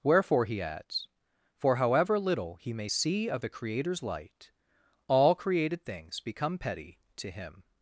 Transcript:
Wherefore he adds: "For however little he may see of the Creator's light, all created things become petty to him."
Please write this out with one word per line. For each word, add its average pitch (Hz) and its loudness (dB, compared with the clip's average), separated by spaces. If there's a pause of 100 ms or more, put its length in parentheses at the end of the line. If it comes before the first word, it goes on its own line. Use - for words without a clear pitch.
Wherefore 147 4
he 101 -4
adds: - -8 (500)
"For 131 4
however 143 4
little 127 -2
he 117 -8
may 107 -6
see 202 -2
of 131 -4
the 117 -6
Creator's 135 -4
light, 80 -10 (560)
all 135 6
created 170 -2
things 85 -12
become 151 -6
petty 87 -8 (180)
to 98 -10
him." 87 -14 (180)